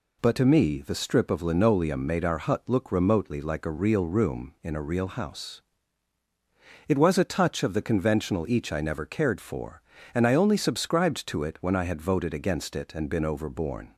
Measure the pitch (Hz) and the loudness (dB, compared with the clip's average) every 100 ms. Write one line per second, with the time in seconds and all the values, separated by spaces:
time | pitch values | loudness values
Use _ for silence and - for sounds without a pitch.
0 | _ _ 120 117 131 156 82 69 69 87 | _ _ 0 4 6 6 4 0 -6 -6
1 | - 131 - 87 85 85 113 98 82 67 | 2 0 2 -2 0 4 4 4 0 -2
2 | 67 85 85 80 - 139 - 123 - 92 | -2 -2 0 -2 -2 -2 0 -2 0 0
3 | 92 110 - 73 76 78 82 78 104 104 | 2 2 0 -8 -6 -6 -6 -2 0 2
4 | 85 104 95 62 65 _ 85 78 73 87 | 0 0 0 -2 -10 _ -8 -6 -4 -4
5 | 92 - 73 - - - _ _ _ _ | -4 -6 -10 -10 -16 -16 _ _ _ _
6 | _ _ _ _ _ _ - - - 139 | _ _ _ _ _ _ -20 -20 -2 4
7 | 165 190 170 - 175 - 120 98 - 107 | 4 4 0 2 0 0 -2 -2 0 2
8 | 101 107 - 95 92 120 - 76 78 76 | 4 2 0 -4 0 -2 -2 -4 -2 -4
9 | 76 - 147 98 - 67 57 - _ - | -6 -2 -2 -2 -6 -10 -10 -14 _ -20
10 | - 123 120 139 208 208 - 120 - 165 | -6 0 4 4 4 2 0 -2 -2 0
11 | 180 127 - 87 76 - 90 95 87 80 | 0 -2 -6 -4 -4 -4 0 0 0 -4
12 | 80 92 82 76 95 78 - 76 71 80 | 0 0 0 -2 -2 -2 -4 -8 -8 -6
13 | 76 85 78 73 76 67 76 58 55 | -2 -2 -2 -2 -6 -4 -6 -6 -12